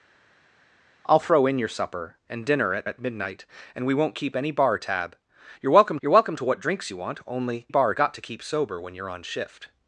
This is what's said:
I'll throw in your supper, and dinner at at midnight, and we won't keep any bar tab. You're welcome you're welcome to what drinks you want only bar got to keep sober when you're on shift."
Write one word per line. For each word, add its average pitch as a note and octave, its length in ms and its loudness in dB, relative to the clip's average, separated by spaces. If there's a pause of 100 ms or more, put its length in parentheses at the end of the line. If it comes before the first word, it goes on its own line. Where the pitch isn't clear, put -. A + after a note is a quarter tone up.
(1080)
I'll D#3 120 8
throw D3 260 6
in C3+ 120 0
your A2 100 -2
supper, F2 480 -8 (120)
and A#2 160 -8
dinner A#2+ 300 2
at G2+ 140 -6
at - 140 -8
midnight, G#2 480 -8 (280)
and B2 120 -4
we C3+ 80 2
won't D3+ 200 0
keep C#3 220 -6
any D3 140 -4
bar C3 260 2
tab. F2+ 400 -4 (460)
You're C3+ 100 2
welcome F3+ 300 6
you're C#3+ 100 0
welcome F#3+ 260 4
to C3+ 80 -6
what A#2+ 140 0
drinks D#3 320 -4
you G2 60 -8
want F#2+ 320 -8
only B2 400 -4
bar B2+ 280 2
got D3 200 2
to - 60 -14
keep A2+ 220 -12
sober A2+ 380 -4
when F2+ 160 -12
you're F#2+ 140 -8
on F2+ 120 -10
shift." - 460 -10 (200)